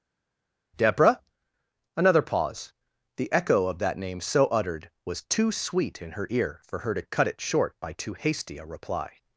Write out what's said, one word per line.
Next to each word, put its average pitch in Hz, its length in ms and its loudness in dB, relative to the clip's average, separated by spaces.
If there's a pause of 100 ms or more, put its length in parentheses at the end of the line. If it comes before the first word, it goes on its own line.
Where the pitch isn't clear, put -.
(760)
"Deborah?" 151 440 4 (720)
Another 170 260 6
pause. - 520 -4 (420)
The - 160 -4
echo 135 360 4
of 85 120 -4
that 92 180 -2
name 92 220 -6
so 139 280 4
uttered 87 440 -2 (140)
was 87 180 -6
too 220 300 0
sweet - 480 -4
in 82 100 -10
her 101 200 -6
ear 104 360 -2
for 90 120 -6
her 107 160 -4
to 90 80 -2
cut - 240 0
it - 140 -4
short - 380 0
by 80 140 -8
too - 220 -8
hasty - 420 -4
a 80 80 -12
reply. 80 560 -8 (160)